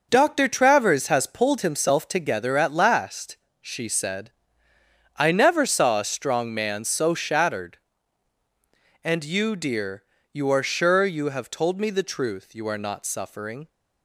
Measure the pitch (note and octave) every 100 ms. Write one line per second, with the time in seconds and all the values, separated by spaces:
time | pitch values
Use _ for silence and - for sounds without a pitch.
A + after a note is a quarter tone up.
0 | _ A#3+ D4 - C4+ - B3+ C#4+ G#3+ C#3+
1 | - D3 - - B3+ C4+ F3+ D3 - C#3+
2 | - F#3+ C#3+ A2 B2 C#3 D#3 D#3 G#3 F3+
3 | G2 - - - _ _ - - A2 -
4 | G2+ F#2+ G#2 _ _ _ _ _ _ _
5 | _ - D3+ F3+ D4+ F4 C4 - C#3 G#2
6 | G#2 - C#3+ A#2+ A#2 A2 G#2+ G#2 A2+ -
7 | D#3+ E3+ - D3+ E3+ G#2+ F2 _ _ _
8 | _ _ _ _ _ _ _ _ _ _
9 | E3 E3 D3 F#3 A3 G3+ D#3 A2+ G2 G2
10 | _ _ _ C#3+ C#3 C3+ C3 - F3 F#3
11 | G3 D#3 D3 C3 A2+ - E3 F#3+ G#3+ F#3+
12 | F#3+ - B2 F#2+ _ A2 G#2+ G#2+ G#2 G2
13 | - - G2 - G#2+ A#2+ D#3 _ _ _